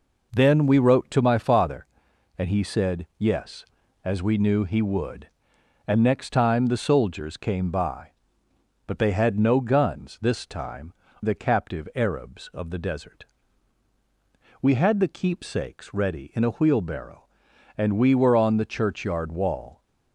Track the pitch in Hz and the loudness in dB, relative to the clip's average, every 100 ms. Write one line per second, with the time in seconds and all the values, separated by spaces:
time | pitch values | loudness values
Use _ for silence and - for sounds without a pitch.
0 | _ _ _ 113 135 151 143 139 123 131 | _ _ _ 2 4 6 6 6 6 4
1 | - 135 123 117 - 117 85 65 _ _ | 2 0 2 2 2 2 2 -4 _ _
2 | _ _ _ - 90 104 98 110 92 87 | _ _ _ -6 -2 0 0 0 -2 -2
3 | 87 _ 107 - - - - _ _ _ | -8 _ -2 -2 -6 -20 -20 _ _ _
4 | 92 95 95 110 104 104 95 110 104 98 | -6 -4 -2 0 2 2 0 -2 0 -2
5 | 69 64 - _ _ _ _ _ - 110 | -4 -12 -20 _ _ _ _ _ -2 2
6 | 120 135 - 131 117 117 123 120 - 147 | 2 0 -2 0 2 2 0 -2 2 2
7 | 107 - 78 - - 92 90 92 85 64 | 2 -4 -10 -8 -4 -2 -2 -2 -4 -6
8 | - _ _ _ _ _ _ _ - 95 | -16 _ _ _ _ _ _ _ -12 -2
9 | 110 92 117 101 110 131 120 139 120 - | 0 2 0 2 2 2 2 0 0 -4
10 | 73 - 113 120 - - 123 117 80 _ | -16 -4 -4 -4 -8 -10 -10 -12 -16 _
11 | _ _ 208 101 - 110 - 87 78 131 | _ _ -4 -4 0 0 -2 -10 -8 -4
12 | 110 71 65 64 - - 85 90 85 78 | -4 -4 -12 -20 -16 -12 -8 -8 -6 -8
13 | - _ - _ _ _ _ _ _ _ | -12 _ -20 _ _ _ _ _ _ _
14 | _ _ _ _ _ _ 135 127 185 208 | _ _ _ _ _ _ 0 2 2 2
15 | 185 - 180 180 - 95 64 - - 101 | -2 -2 -4 -4 -6 -6 -8 -14 -8 -2
16 | 98 76 69 117 117 - 156 127 82 73 | -2 -4 -8 -2 -2 2 2 2 -2 -8
17 | 58 - _ _ _ _ _ - 107 101 | -12 -20 _ _ _ _ _ -2 0 2
18 | 131 131 127 117 110 110 110 - 107 - | 2 4 4 4 4 0 -2 -2 -4 -2
19 | 104 82 80 82 95 71 62 - _ _ | -6 -4 -4 -4 -4 -4 -10 -20 _ _
20 | _ | _